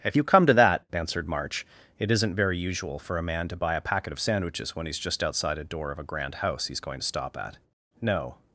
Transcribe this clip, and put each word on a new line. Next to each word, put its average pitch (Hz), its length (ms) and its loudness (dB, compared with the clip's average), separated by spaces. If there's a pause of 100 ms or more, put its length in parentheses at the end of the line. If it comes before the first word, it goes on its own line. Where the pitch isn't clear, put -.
"If 110 140 2
you 147 80 6
come 185 240 8
to 139 60 8
that," 110 400 8
answered 85 340 -4
March, 73 380 -4 (320)
"it 104 140 -2
isn't 107 240 2
very 95 220 2
usual 87 420 -4
for - 180 -6
a 82 60 -2
man 85 260 -4
to 87 80 -8
buy 82 180 0
a 78 60 -2
packet - 320 -4
of - 60 -10
sandwiches 95 560 -2
when 82 120 -6
he's 76 120 -8
just - 240 -4
outside 76 360 -2
a 76 60 -10
door 78 260 -6
of 73 80 -8
a 78 40 -10
grand 73 320 -8
house 82 320 -4
he's 65 140 -8
going 67 200 -8
to 65 60 -8
stop 67 320 -6
at." 50 220 -10 (440)
"No 82 340 -2 (180)